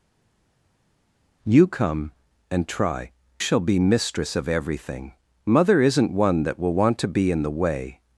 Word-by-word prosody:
You 135 Hz, +12 st, +7 dB
come 75 Hz, -, -4 dB, 0.4 s
and 85 Hz, -3 st, -2 dB
try. 65 Hz, 0 st, -4 dB, 0.3 s
Shall -, -, +1 dB
be 95 Hz, +2 st, 0 dB
mistress 100 Hz, +6 st, 0 dB
of -, -, -4 dB
everything. 70 Hz, -5 st, -6 dB, 0.3 s
Mother 175 Hz, -, +5 dB
isn't 130 Hz, -5 st, +3 dB
one 95 Hz, -4 st, +1 dB
that -, -, -4 dB
will 90 Hz, 0 st, -2 dB
want 110 Hz, +4 st, +2 dB
to -, -, -2 dB
be 95 Hz, -2 st, 0 dB
in 80 Hz, -4 st, -1 dB
the 75 Hz, -, -4 dB
way." 65 Hz, -6 st, -4 dB
90 Hz, 145 wpm, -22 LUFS, 75-110 Hz, 0.4 s, You